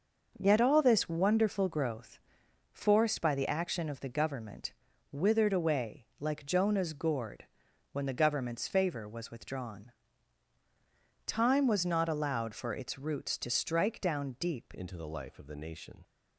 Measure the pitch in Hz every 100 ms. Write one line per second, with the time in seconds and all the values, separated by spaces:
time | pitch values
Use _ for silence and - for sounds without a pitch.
0 | _ _ _ - 185 214 247 302 269 220
1 | - 165 190 220 220 - 190 156 131 110
2 | - - _ _ _ _ _ - - 208
3 | 220 - 160 139 - 156 175 - 160 139
4 | 135 135 156 135 110 117 - _ _ _
5 | _ 139 190 220 214 190 165 143 117 -
6 | _ _ 151 147 139 180 202 208 170 143
7 | 160 143 110 - - _ _ _ _ 143
8 | 139 127 156 143 123 120 - 190 190 123
9 | 104 117 113 117 - 135 120 101 113 _
10 | _ _ _ _ _ _ _ _ _ _
11 | _ _ - - 240 277 269 202 175 170
12 | 165 151 147 123 113 - 117 - 120 -
13 | 147 147 - - - - - 165 202 -
14 | 180 147 139 123 175 131 _ - 90 90
15 | 78 78 67 - 71 73 80 80 - -
16 | - _ _